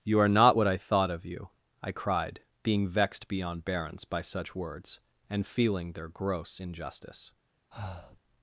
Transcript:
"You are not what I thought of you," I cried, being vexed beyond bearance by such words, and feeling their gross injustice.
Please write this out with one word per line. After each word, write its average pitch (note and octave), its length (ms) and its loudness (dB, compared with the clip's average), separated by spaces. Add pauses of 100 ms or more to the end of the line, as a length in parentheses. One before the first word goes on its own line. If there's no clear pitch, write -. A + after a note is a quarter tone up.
"You G#2+ 160 4
are G#2 100 6
not A2 280 8
what G#2+ 120 4
I F#2+ 100 2
thought F#2+ 320 2
of F2 160 -6
you," F#2 240 -10 (320)
I G2 100 -6
cried, F2 480 -2 (240)
being G2+ 240 2
vexed G2 400 0
beyond F2 380 -4
bearance E2+ 400 -4
by E2+ 160 -4
such - 340 -8
words, E2+ 460 -8 (260)
and G2+ 180 -2
feeling F#2+ 460 0
their E2 160 -10
gross F2+ 500 -4
injustice. - 760 -10 (1120)